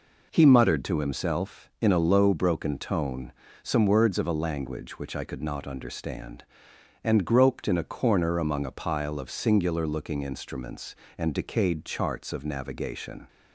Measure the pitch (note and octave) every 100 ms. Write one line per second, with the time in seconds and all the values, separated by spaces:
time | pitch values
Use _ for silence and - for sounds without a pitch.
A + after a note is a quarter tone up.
0 | _ _ _ - D#3 B2+ G2+ D#2 - D#2+
1 | C#2+ C#2 F2 D#2 G2 - - _ A2 F2
2 | E2+ G2 G2+ E2+ F2+ E2 D#2 C#2 - F#2
3 | C#2+ C2 B1 _ - - - A#2+ G#2 G#2+
4 | A2+ F2+ E2 D#2 D#2+ D2 B1+ A#1 G1+ -
5 | D2 D2+ C#2+ C#2 D2+ C#2+ C#2+ C2+ A#1+ -
6 | D#2+ A#1+ A#1 A#1+ - - - - _ _
7 | A2 A2 F2 A#2 C3+ - - F2+ D#2 -
8 | B2 G2 E2+ E2+ D#2 C#2+ C2+ - F2 D#2
9 | D2 D2 C2 - A#2 G#2+ F2 E2 D#2+ D2+
10 | - D2 C#2 C#2 - C2+ A#1+ A1 - -
11 | - - E2 D2+ - A#2 G2 D#2+ - -
12 | E2+ B1 - D2 D2 C#2 C2 C2+ C2+ A1+
13 | - A1 - _ _